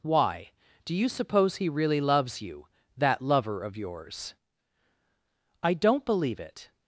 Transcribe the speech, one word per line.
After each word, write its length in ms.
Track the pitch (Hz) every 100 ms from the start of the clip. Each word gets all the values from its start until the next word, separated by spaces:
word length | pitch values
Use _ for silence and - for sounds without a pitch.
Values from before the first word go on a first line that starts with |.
Why, 500 | 156 156 110 85 95 _ _ _
do 100 | -
you 140 | 175 240
suppose 480 | - 226 208 190 -
he 120 | 180
really 320 | 147 156 147
loves 400 | 143 143 127 -
you, 260 | 98 73 - _ _ -
that 240 | 139 123
lover 420 | 131 143 110 101
of 140 | 104 101
yours? 580 | 95 85 76 - - _ _ _ _ _ _ _ _ _ _ _ _ _
I 120 | 170
don't 320 | 175 214 277
believe 340 | - 202 143 104
it. 300 | 82 - - _